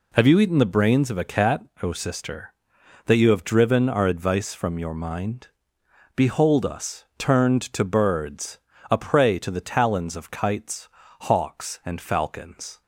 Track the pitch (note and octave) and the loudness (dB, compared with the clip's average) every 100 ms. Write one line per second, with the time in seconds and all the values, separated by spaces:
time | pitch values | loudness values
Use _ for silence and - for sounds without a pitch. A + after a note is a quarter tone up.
0 | _ A2+ A#2+ F3+ G#3+ D#3+ A2 G#2 G#2 C3 | _ 2 4 4 4 2 2 2 2 2
1 | C3 F#2 E2+ - G#2+ D3+ - _ F2+ E2+ | 0 -4 -4 0 0 0 -8 _ -8 -6
2 | - - - D2 - _ _ _ _ - | -8 -10 -12 -14 -16 _ _ _ _ -14
3 | - A#2 A#2 G2+ - A2 A#2 B2+ B2+ G#2 | 2 4 6 4 2 2 4 4 2 2
4 | F#2+ E2+ F2+ F#2+ - - F2 E2+ E2 D#2+ | 0 0 0 0 -4 -6 -6 -4 -6 -6
5 | E2 E2 G2+ B2 - _ _ _ _ _ | -6 -6 -6 -8 -16 _ _ _ _ _
6 | _ - B2+ - D#3 D3 F#2+ D2+ - - | _ 0 0 2 2 2 0 -8 -12 -14
7 | _ _ - B2+ B2+ B2+ - - G2 G#2+ | _ _ 0 2 4 2 -2 -4 0 2
8 | G#2 E2 D2 D2 - - _ _ - A2+ | 2 0 -6 -10 -14 -14 _ _ -4 -4
9 | - D3+ B2 F2+ - F2+ - - A#2+ G2 | 2 2 4 0 -4 -8 -4 0 0 0
10 | E2+ E2 - - G#2 G#2 - - - _ | -4 -10 -14 -4 -4 -4 -8 -14 -14 _
11 | - _ - G2+ D#2 - - - F2+ E2+ | -20 _ -2 0 -2 -12 -16 -12 -10 -10
12 | - F2 D#2 - E2 - - - | -4 -4 -4 -8 -16 -18 -18 -18